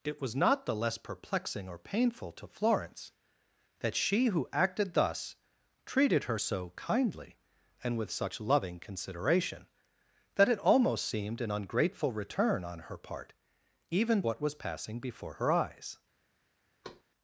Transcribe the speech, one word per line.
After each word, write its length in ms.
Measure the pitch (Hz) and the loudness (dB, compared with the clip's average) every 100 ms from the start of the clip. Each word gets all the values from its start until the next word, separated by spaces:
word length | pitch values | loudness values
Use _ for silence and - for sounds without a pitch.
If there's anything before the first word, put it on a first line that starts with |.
It 160 | 151 147 | -6 -4
was 160 | 131 | -4
not 300 | 120 170 277 | 2 2 2
the 100 | - | 0
less 220 | 107 113 - | 0 0 -2
perplexing 720 | - 98 - 185 190 - 135 | -8 -10 -4 -4 -4 -8 -8
or 80 | 87 | -10
painful 540 | - 208 247 - 90 | -4 0 0 0 -10
to 140 | - 95 | -10 -16
Florence, 640 | - 226 190 87 - - _ _ _ _ _ _ _ | -2 2 2 0 -12 -18 _ _ _ _ _ _ _
that 160 | 117 | -2
she 320 | - - 214 254 | 0 0 2 2
who 220 | 185 123 | 2 0
acted 440 | - 185 - 196 | 0 0 0 0
thus, 400 | 170 95 82 - - _ _ _ _ | 2 2 -2 -10 -14 _ _ _ _
treated 380 | - 262 277 175 | -2 2 4 4
her 160 | - 110 | 2 -2
so 320 | - 98 90 - | 0 -2 -4 -8
kindly 600 | - 226 254 80 - _ _ _ _ _ | -2 0 0 -2 -12 _ _ _ _ _
and 140 | 123 117 | -2 0
with 120 | 104 | -2
such 300 | - 98 - | -2 -4 -4
loving 400 | 107 139 95 87 | 2 2 2 -8
consideration, 880 | - 98 - 85 107 180 - - - _ _ _ _ _ _ - | -10 -8 -8 -2 2 2 0 -8 -16 _ _ _ _ _ _ 4
that 120 | 202 | 4
it 120 | 226 | 6
almost 460 | 170 262 196 110 - | 6 6 6 2 -2
seemed 360 | 110 104 113 | -2 -2 -2
an 100 | 110 | -2
ungrateful 600 | 104 95 120 170 - 139 | -2 0 2 2 2 -2
return 500 | 107 101 - 233 120 | -2 -4 0 2 0
on 160 | 87 82 | -2 -8
her 180 | - - | -10 -12
part 360 | - 78 - - _ _ _ _ _ | -8 -8 -8 -20 _ _ _ _ _
even 300 | 175 220 220 | 0 2 2
what 160 | 117 110 | 0 0
was 140 | 147 | -4
passing 460 | - 90 80 - 117 | -4 -6 -6 -6 -6
before 340 | 123 - 82 | -6 -8 -10
her 180 | 73 127 | -2 2
eyes. 480 | 170 92 - - - _ _ _ _ _ _ _ _ - - _ _ | 2 0 -6 -16 -16 _ _ _ _ _ _ _ _ -18 -18 _ _